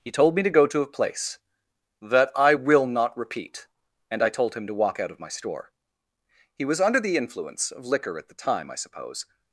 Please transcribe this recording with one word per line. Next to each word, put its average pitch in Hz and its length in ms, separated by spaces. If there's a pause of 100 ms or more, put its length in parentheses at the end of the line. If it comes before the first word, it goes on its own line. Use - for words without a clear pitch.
He 120 80
told 160 240
me 190 80
to 196 60
go 151 180
to 147 140
a 139 60
place - 520 (600)
that 127 340
I 143 200
will 139 340
not 120 300
repeat, - 500 (420)
and 113 140
I 113 60
told 117 260
him 107 120
to 107 80
walk 101 240
out 90 120
of - 80
my 80 100
store. - 420 (840)
He 143 100
was 160 160
under 233 200
the 190 160
influence 95 540
of 131 140
liquor 120 320
at - 120
the - 60
time, 82 360
I 65 40
suppose. - 500 (280)